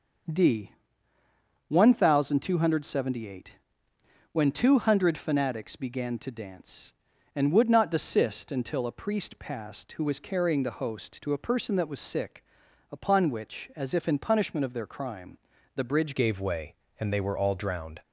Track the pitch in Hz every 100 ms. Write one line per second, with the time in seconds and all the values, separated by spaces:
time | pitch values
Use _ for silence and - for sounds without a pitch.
0 | _ _ - 156 170 113 95 _ _ _
1 | _ _ _ _ _ _ _ 160 226 247
2 | 175 147 143 143 - 175 165 160 147 143
3 | 131 120 107 95 - - _ _ _ _
4 | _ _ _ 160 147 - 247 277 226 202
5 | 180 156 - 143 139 113 - - 131 127
6 | 123 117 - 113 98 92 - - - _
7 | _ _ _ 147 143 180 233 226 170 160
8 | - 220 120 - - 131 120 143 120 -
9 | - 208 - - - 127 107 - - -
10 | 147 143 - 185 175 147 127 - 127 110
11 | - - 147 143 - 247 - 190 156 143
12 | - 156 107 - _ _ _ _ _ 143
13 | - 196 170 117 110 - - - 135 175
14 | 165 143 - 220 202 156 135 123 104 -
15 | 135 101 87 87 _ _ _ - 123 147
16 | 156 131 113 98 98 85 76 _ _ _
17 | 107 101 98 95 101 95 101 90 80 80
18 | _